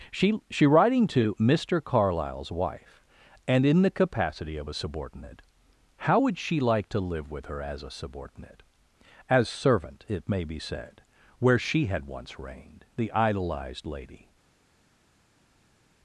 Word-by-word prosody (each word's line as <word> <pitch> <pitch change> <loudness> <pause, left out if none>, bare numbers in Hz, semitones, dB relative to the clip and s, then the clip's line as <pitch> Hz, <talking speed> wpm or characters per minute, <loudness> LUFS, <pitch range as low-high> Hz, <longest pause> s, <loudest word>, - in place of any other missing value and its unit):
She 210 +3 +1
she 150 - +4
writing 220 - +6
to 115 - +1
Mister 155 +10 +2
Carlyle's 80 - -1
wife! - - -7 0.4
And 130 +1 +4
in 160 +6 +6
the 195 - +5
capacity 90 - -2
of 75 0 -9
a 75 - -9
subordinate! - - -10 0.6
How 225 - +4
would 250 -5 +2
she 165 -2 -2
like 115 -6 +1
to 105 - -2
live 80 -5 -6
with 75 - -11
her 70 0 -9
as 70 0 -9
a - - -14
subordinate, - - -15 0.7
as - - +5
servant - - 0
it - - -6
may 95 -4 -2
be 80 0 -10
said - - -11 0.4
where 125 0 +5
she 155 +6 0
had 90 -9 -5
once 65 -3 -13
reigned, 65 0 -17
the 115 -3 -3
idolized 90 - -2
lady? - - -13
105 Hz, 145 wpm, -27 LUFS, -, 0.7 s, writing